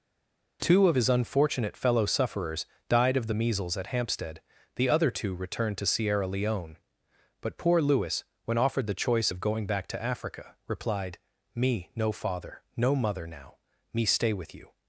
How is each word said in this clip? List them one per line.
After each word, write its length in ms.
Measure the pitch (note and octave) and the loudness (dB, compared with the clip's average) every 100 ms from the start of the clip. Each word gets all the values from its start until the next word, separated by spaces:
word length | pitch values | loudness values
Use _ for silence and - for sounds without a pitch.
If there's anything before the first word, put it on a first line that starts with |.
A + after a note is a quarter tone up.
| _ _ _ _ _ _ | _ _ _ _ _ _
Two 260 | - F#3 F#3+ | 4 6 6
of 80 | |
his 140 | C3+ A2+ | 4 2
unfortunate 680 | B2 A#2+ C#3+ D3 - G#2+ - | 2 2 2 2 0 -4 0
fellow 280 | B2+ A#2+ G#2 | 2 2 2
sufferers 600 | - C3 G#2 E2+ D#2+ - _ _ | 0 -2 -2 -4 -6 -8 _ _
died 260 | A#2+ B2+ B2+ | 2 2 0
of 120 | A2 | -2
the 60 | |
measles 460 | G#2+ A#2 G#2 F2+ F#2+ | 0 0 -2 -4 -6
at 100 | F2+ | -4
Hampstead; 520 | B2 A#2+ - E2 D#2 _ _ _ | -4 -4 -6 -8 -10 _ _ _
the 160 | - B2+ | 0 2
other 220 | D#3 D#3+ | 4 2
two 240 | - G#2 F2+ | 0 -4 -4
returned 420 | F#2 - A2 G2+ | -6 -2 -2 0
to 80 | G2 | -2
Sierra 400 | - G#2+ G#2 F#2+ | 0 0 0 0
Leone; 520 | G2 G#2 G#2+ D#2+ D#2+ _ _ _ _ _ _ | -2 -2 -2 -6 -14 _ _ _ _ _ _
but 160 | A2+ - | -8 -2
poor 220 | E3+ F3 | 2 4
Louis, 440 | C#3+ C3+ E2+ - _ _ | 4 2 2 -4 _ _
when 140 | - A#2 | -2 2
offered 300 | C3 - G#2+ | 2 0 -2
the 140 | G2 | -2
choice 300 | - A#2 A2 | 2 2 0
of 120 | F2+ | -2
going 260 | G#2+ A2 G2+ | -2 0 -2
back 180 | G2+ - | -2 -4
to 140 | - | -6
Africa, 540 | B2 B2 - - - _ - | -4 -4 -8 -10 -16 _ -8
replied, 500 | G#2+ A#2 G#2 F#2+ F2 _ _ _ | -4 -2 -2 -4 -8 _ _ _
"Me 380 | A#2+ C3 A2 - | 0 0 0 -4
no 200 | - A2 | -2 -2
father, 500 | - G#2 F2+ E2+ - _ - | 0 -4 -4 -8 -16 _ 0
no 180 | B2 | 0
mother 320 | C#3+ A2 F2+ E2 | 2 0 -2 -8
now; 300 | D2+ C2 - _ _ _ | -12 -16 -20 _ _ _
me 140 | A2+ | -2
stay 260 | A2+ - A2+ | 0 0 0
with 240 | G2+ E2+ | -2 -6
you." 160 | - - _ | -14 -20 _